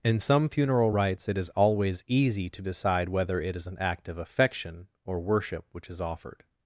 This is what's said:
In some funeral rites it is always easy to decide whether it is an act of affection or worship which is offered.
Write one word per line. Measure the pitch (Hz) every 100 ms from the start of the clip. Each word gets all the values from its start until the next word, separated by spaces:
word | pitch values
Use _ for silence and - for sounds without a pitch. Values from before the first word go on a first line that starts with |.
In | 117 113
some | - 143 156
funeral | - 139 123 113
rites | 101 98 95 -
it | 98
is | 87
always | - 104 104 98 90 -
easy | 131 135 101 90
to | -
decide | 95 92 98 90 90
whether | 92 90 92
it | 87
is | 87
an | 87 95
act | 92 87 -
of | 85
affection | 82 - 131 - 85 82 92 _
or | - 87
worship | 87 107 - 82 _
which | 87 -
is | 87
offered. | 85 80 - - _ _